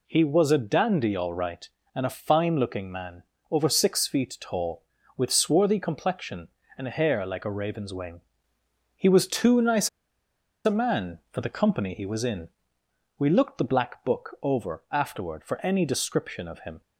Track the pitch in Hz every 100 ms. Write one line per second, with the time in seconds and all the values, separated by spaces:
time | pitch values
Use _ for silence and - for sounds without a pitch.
0 | _ 160 156 156 147 151 107 160 226 180
1 | 113 95 87 87 90 87 - _ _ 135
2 | 127 - - 156 170 160 120 107 95 92
3 | 90 87 _ _ _ 156 147 - - -
4 | - 143 127 - - 92 85 85 _ _
5 | _ - 127 - - 160 202 208 - 160
6 | 185 180 - 90 85 _ _ - 131 147
7 | 156 117 95 92 107 101 101 104 98 92
8 | 87 85 _ _ _ _ _ _ _ _
9 | 190 185 - - 233 247 233 226 - _
10 | _ _ _ _ _ _ 220 214 247 156
11 | 90 87 _ - - - 214 185 98 87
12 | 98 110 123 95 82 _ _ _ _ _
13 | _ _ 143 196 269 - 135 127 123 -
14 | - 110 - - 143 131 98 78 _ 143
15 | 139 - 87 80 - 131 185 196 160 123
16 | - 156 - - 87 82 87 80 _